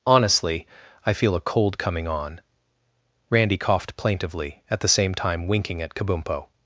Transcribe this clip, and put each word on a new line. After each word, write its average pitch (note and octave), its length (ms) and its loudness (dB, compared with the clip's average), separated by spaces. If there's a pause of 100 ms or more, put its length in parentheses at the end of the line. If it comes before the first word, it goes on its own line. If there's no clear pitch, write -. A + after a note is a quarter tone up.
"Honestly, G2 600 4 (380)
I G#2+ 80 2
feel G2+ 220 2
a F2 60 -2
cold G#2 360 0
coming E2+ 300 -4
on." D2+ 340 -6 (880)
Randy A2 280 4
coughed - 400 -2
plaintively, E2 720 -4
at A2 120 -2
the - 60 0
same F#2+ 280 2
time E2+ 320 -4
winking G2 340 -2
at D#2+ 140 -10
Kabumpo. E2 520 -4 (180)